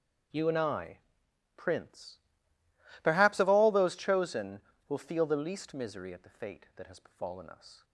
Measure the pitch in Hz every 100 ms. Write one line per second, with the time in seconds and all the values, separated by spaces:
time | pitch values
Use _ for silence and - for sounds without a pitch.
0 | _ _ _ 147 160 160 156 107 85 -
1 | _ _ _ _ _ - - 147 78 -
2 | - - _ _ _ _ _ _ - -
3 | 165 165 208 208 190 202 220 202 180 -
4 | - 190 175 117 98 101 _ _ _ 139
5 | - 165 156 147 156 190 - 143 113 98
6 | 92 87 - _ 107 - - - 92 95
7 | _ _ 92 92 82 - - - _